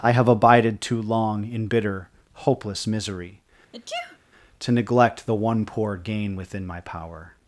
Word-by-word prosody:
I 120 +1 +5
have 125 0 +4
abided 115 -2 +6
too 120 -2 -2
long 110 -1 -1
in 115 -2 -5
bitter, 105 -5 -2 0.3
hopeless 105 +1 -2
misery, 100 -3 -6 1.2
to 120 - -3
neglect 120 0 +3
the 115 - 0
one 110 0 0
poor 105 -2 -4
gain 105 +1 -5
within 95 +1 -10
my 85 -1 -10
power. 85 -1 -14
105 Hz, 145 wpm, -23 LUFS, 95-115 Hz, 1.2 s, abided